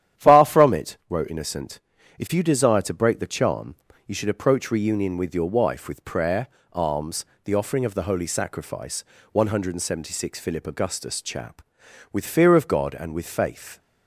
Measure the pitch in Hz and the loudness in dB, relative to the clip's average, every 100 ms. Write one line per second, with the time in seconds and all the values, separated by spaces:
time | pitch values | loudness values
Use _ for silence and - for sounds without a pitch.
0 | _ _ 151 147 147 160 147 82 - - | _ _ 8 8 8 6 6 4 -4 -16
1 | _ 85 76 80 76 73 67 - _ _ | _ -4 -4 -6 -8 -8 -10 -16 _ _
2 | _ - - 165 170 135 131 104 - 85 | _ -12 -4 0 2 4 4 4 0 0
3 | 117 - 90 - 117 60 55 - _ - | 0 0 -6 -2 0 -2 -8 -18 _ -20
4 | - 98 104 98 135 135 - 113 107 104 | -12 -6 -4 0 2 2 0 -2 0 0
5 | 98 90 90 87 82 113 92 64 - 73 | -2 -2 -4 -2 0 0 0 -2 -12 -14
6 | - 92 82 95 123 _ _ 87 80 76 | -6 -2 0 -2 -4 _ _ -4 -2 -2
7 | 78 - - _ - 101 104 135 120 98 | -6 -10 -12 _ -2 -2 0 -4 -2 -4
8 | 90 92 87 - 95 - - - - - | -4 -4 -4 -4 -6 -8 -10 -12 -10 -12
9 | - - _ 107 107 107 92 87 - 82 | -12 -20 _ 0 0 0 -4 -6 -6 -6
10 | 78 - 85 - - 80 - 73 95 - | -6 -8 -8 -8 -6 -6 -8 -6 -6 -6
11 | - - - - 57 - _ _ - - | -10 -10 -8 -12 -14 -20 _ _ -20 -20
12 | - 101 - - 175 170 - 78 69 - | -6 -6 -2 4 6 6 4 -2 -2 -8
13 | 82 80 - - 82 60 - - _ _ | -8 -8 -6 -2 -2 -4 -20 -20 _ _